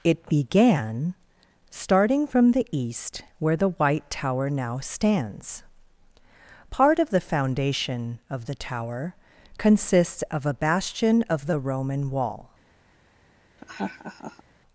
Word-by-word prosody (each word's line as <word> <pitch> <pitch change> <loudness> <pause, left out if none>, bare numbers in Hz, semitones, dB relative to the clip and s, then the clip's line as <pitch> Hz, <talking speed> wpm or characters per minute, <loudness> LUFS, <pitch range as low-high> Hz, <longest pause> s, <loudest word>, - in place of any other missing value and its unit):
It 165 -1 +1
began, 150 - +3 0.6
starting 215 +10 +2
from 245 -4 +5
the 255 -2 +1
east 120 -6 -5 0.2
where 160 -1 +1
the 195 +4 +2
White 150 -4 0
Tower 135 -1 -3
now 130 -3 -4
stands. 190 - -2 1.1
Part 295 +5 +5
of 330 - +2
the 185 -4 +2
foundation 135 -6 -2
of 130 -4 -8
the 140 - -7
Tower 125 +6 -7 0.4
consists 205 -5 +3
of 155 -2 -4
a 145 - 0
bastion 190 - +2
of 160 -3 -2
the 175 -4 0
Roman 135 +1 -4
wall. 125 -7 -4
150 Hz, 110 wpm, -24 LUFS, 130-195 Hz, 1.1 s, from